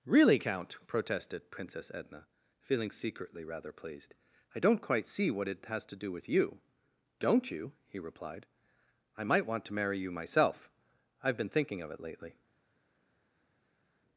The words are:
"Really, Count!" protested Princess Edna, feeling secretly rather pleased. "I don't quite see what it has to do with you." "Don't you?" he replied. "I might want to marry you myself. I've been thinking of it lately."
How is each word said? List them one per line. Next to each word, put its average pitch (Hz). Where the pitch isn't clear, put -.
"Really, 190
Count!" 95
protested 95
Princess -
Edna, 80
feeling 113
secretly 92
rather 78
pleased. -
"I 113
don't 208
quite 117
see 202
what 98
it 92
has 110
to 101
do 101
with 85
you." 135
"Don't 226
you?" 92
he -
replied. 82
"I 107
might 156
want 110
to 104
marry 101
you 92
myself. 87
I've 131
been 107
thinking 120
of 78
it 80
lately." 82